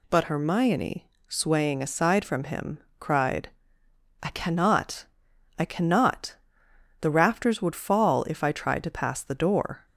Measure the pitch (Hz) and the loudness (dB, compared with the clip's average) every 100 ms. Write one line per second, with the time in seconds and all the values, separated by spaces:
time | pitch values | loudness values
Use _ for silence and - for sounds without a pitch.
0 | _ 170 - 147 151 202 262 160 - - | _ 0 0 -2 0 2 2 0 -4 -8
1 | _ _ _ - 160 156 151 135 135 - | _ _ _ -6 0 0 0 -2 -6 -2
2 | 165 202 - 135 139 - - 151 _ _ | 2 2 0 -6 -4 -8 -8 -10 _ _
3 | - 143 131 78 - _ _ _ _ _ | 0 2 2 -2 -8 _ _ _ _ _
4 | _ _ - - 180 170 190 196 - - | _ _ -10 -6 -2 2 4 2 0 -14
5 | - _ _ _ _ - 165 - 170 185 | -16 _ _ _ _ -6 -4 0 2 4
6 | 254 - - - _ _ _ _ _ _ | 4 0 -14 -16 _ _ _ _ _ _
7 | 160 151 180 226 240 220 175 - - 202 | 0 4 4 2 -2 0 -2 -4 0 2
8 | 214 127 - - 147 - - 131 160 - | 4 2 0 -2 -2 -2 -4 -4 -4 -4
9 | 131 139 - 135 170 196 - - _ | -6 -6 -8 -2 2 2 -2 -8 _